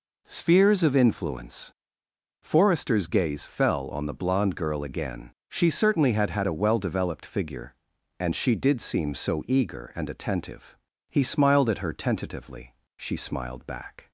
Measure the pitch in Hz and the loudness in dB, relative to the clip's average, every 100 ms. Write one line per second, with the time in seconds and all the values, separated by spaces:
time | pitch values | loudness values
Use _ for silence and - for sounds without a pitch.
0 | _ _ _ - - 180 202 202 165 131 | _ _ _ -4 4 6 6 4 4 6
1 | 120 - 82 62 60 - - _ _ _ | 4 4 -6 -6 -10 -14 -16 _ _ _
2 | _ _ _ _ - 156 202 175 - 110 | _ _ _ _ 0 4 4 2 0 0
3 | 82 107 82 73 - - 135 76 67 73 | 2 0 0 -4 -8 0 0 0 -2 -4
4 | 73 65 90 95 101 82 78 73 71 67 | -6 -4 -2 0 0 0 -2 -2 -4 -4
5 | 71 58 60 _ _ - 170 - 214 190 | -6 -8 -14 _ _ 0 0 2 0 4
6 | 139 107 104 87 95 78 104 113 90 90 | 2 2 0 0 -2 0 2 2 0 -2
7 | 92 80 - 104 78 65 60 _ _ _ | -2 -4 -6 -6 -4 -8 -12 _ _ _
8 | _ _ 87 - - 104 135 131 - 98 | _ _ -2 0 0 2 2 0 -2 -2
9 | 73 71 - 80 - 131 95 65 60 85 | -2 -2 -2 -4 0 0 0 -6 -10 -6
10 | 73 69 - 92 - 57 - _ _ _ | -6 -6 -4 -4 -4 -14 -18 _ _ _
11 | _ 147 131 - 139 143 120 98 92 78 | _ 0 0 2 4 4 2 0 -4 -4
12 | 127 110 87 71 65 60 60 _ _ _ | -2 -2 -4 -10 -10 -16 -16 _ _ _
13 | - 82 - 71 62 64 67 62 - - | -6 -6 -4 -6 -6 -10 -10 -10 -12 -18
14 | - | -20